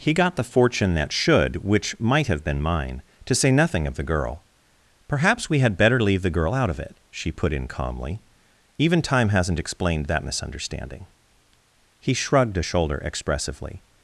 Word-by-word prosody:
He 155 - +2
got 180 0 +3
the 125 -4 -4
fortune 125 -8 +3
that 75 -3 -2
should, 65 -1 +3
which 105 +1 0
might 130 +7 +3
have 85 - -2
been 75 -2 -3
mine, 70 -4 -3 0.2
to 130 - +1
say 135 +2 +5
nothing 135 - +3
of 70 - -7
the - - -7
girl," 70 -5 -3 0.6
"Perhaps 200 - +2
we 155 -3 +2
had 115 -8 +2
better 115 +4 +5
leave 100 -3 +2
the 90 -4 -1
girl 85 +5 0
out 130 -2 +1
of - - -8
it," - - -12
she - - -6
put - - -3
in 65 -4 -5
calmly. 65 - -8 0.6
"Even 165 +2 +3
time 125 -6 +2
hasn't 90 -5 +1
explained 80 -5 -3
that - - -1
misunderstanding." - - -7 0.9
He 130 - -1
shrugged 125 -6 +2
a 85 - 0
shoulder 80 -4 -1
expressively. - - -5
100 Hz, 180 wpm, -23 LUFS, -, 0.9 s, say